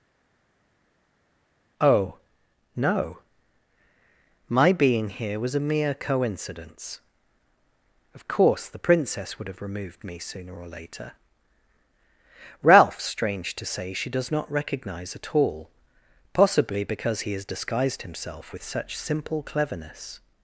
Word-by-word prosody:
"Oh, - - +4 0.5
no. - - -1 1.3
My 130 +9 +6
being 125 - +3
here 105 +1 -5
was 125 +3 -3
a 145 0 0
mere 150 -2 +1
coincidence. 130 - -5 1.1
Of - - -21
course, - - +3
the - - -14
princess 155 - +2
would 110 - -9
have 95 -1 -11
removed 100 -1 -9
me 85 -3 -10
sooner 90 +1 -10
or 85 -2 -13
later. 85 -1 -13 1.5
Ralph, - - +9
strange 100 -5 -3
to - - -7
say, 90 +1 -4
she 125 - -3
does 130 0 -3
not 150 -1 -2
recognize 120 - -4
at - - -12
all, 80 - +1 0.6
possibly 100 0 +4
because 110 +1 -3
he 105 - -4
has 95 0 -6
disguised 120 +7 -2
himself 85 -3 -10
with - - -11
such - - -5
simple 155 0 -3
cleverness. 145 - -5
110 Hz, 115 wpm, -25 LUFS, 95-140 Hz, 1.5 s, Ralph